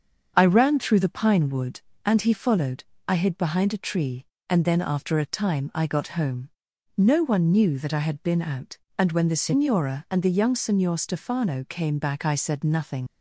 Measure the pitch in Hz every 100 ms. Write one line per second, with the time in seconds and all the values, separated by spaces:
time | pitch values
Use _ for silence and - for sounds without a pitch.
0 | _ _ _ - 185 202 277 294 - 208
1 | 185 - 220 196 143 131 127 - - -
2 | - 220 226 220 - 202 135 127 - -
3 | - 180 190 170 165 175 196 208 - 185
4 | 139 127 - _ - 175 165 170 165 143
5 | - 156 147 - 202 147 139 160 160 151
6 | - 165 143 123 135 _ _ _ _ -
7 | 196 311 302 196 165 202 202 135 147 151
8 | 151 147 170 170 165 131 - - _ -
9 | 185 165 165 160 - 277 285 202 135 139
10 | - 185 180 180 226 247 - 202 180 170
11 | - 170 - 254 220 131 135 - 156 147
12 | 147 143 160 143 - 147 151 160 147 131
13 | 127 _